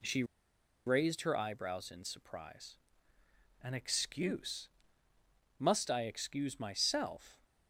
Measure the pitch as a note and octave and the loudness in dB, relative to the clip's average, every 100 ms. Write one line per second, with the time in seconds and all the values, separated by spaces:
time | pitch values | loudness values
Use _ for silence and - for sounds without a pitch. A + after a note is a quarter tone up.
0 | - C3+ A#2+ _ _ _ _ _ - C3 | 0 0 0 _ _ _ _ _ 4 6
1 | D#3+ D#3+ D#3+ C#3 G#2+ G#2 F#2 F#2 - F2 | 6 2 0 2 0 -2 -2 -2 -6 -10
2 | F#2+ - - F2 D#2 - - - _ _ | -10 -10 -10 -10 -8 -14 -16 -18 _ _
3 | _ - _ - _ _ B2+ B2+ - - | _ -20 _ -20 _ _ -6 -4 0 0
4 | - - F3 - - - - _ - _ | 0 0 0 0 -4 -8 -10 _ -20 _
5 | _ _ _ _ _ _ C#3 G#3 - B2 | _ _ _ _ _ _ 4 4 2 -2
6 | A2+ - - C#3 C#3+ - G#2+ G2 - D4 | -2 -4 -6 -2 -2 -2 -6 0 2 2
7 | B3 E2 - - _ _ | -2 -6 -16 -20 _ _